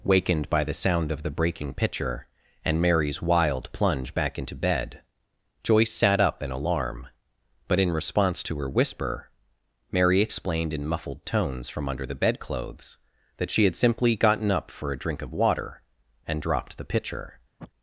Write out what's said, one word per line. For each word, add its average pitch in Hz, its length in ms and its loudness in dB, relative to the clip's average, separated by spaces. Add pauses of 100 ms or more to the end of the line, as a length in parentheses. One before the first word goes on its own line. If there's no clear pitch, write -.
Wakened 90 460 2
by 78 140 2
the 73 100 -2
sound 85 380 2
of 76 100 -4
the 80 80 -4
breaking 73 460 -2
pitcher - 500 -4 (400)
and 80 160 2
Mary's 80 400 2
wild 82 500 0
plunge 73 440 -2
back 76 240 -2
into 67 160 -6
bed, 67 460 -2 (640)
Joyce 110 280 4
sat 98 280 4
up 95 220 2
in 69 80 -4
alarm, 65 580 -4 (600)
but 92 120 2
in 90 120 2
response 90 520 0
to 76 160 -2
her 67 100 -2
whisper 69 600 -2 (600)
Mary 92 300 4
explained 82 500 -2
in 73 160 -4
muffled 78 380 -4
tones 71 420 -2
from 71 220 -4
under 65 160 -4
the 67 100 -6
bedclothes 65 840 -4 (400)
that 90 120 -4
she 107 140 2
had 92 120 4
simply 120 400 2
gotten 107 360 2
up - 180 0
for 71 220 -6
a 67 60 -4
drink 78 240 -4
of 69 120 -8
water 92 480 0 (460)
and 78 140 -2
dropped 73 360 -2
the 67 80 -8
pitcher. - 540 -6 (440)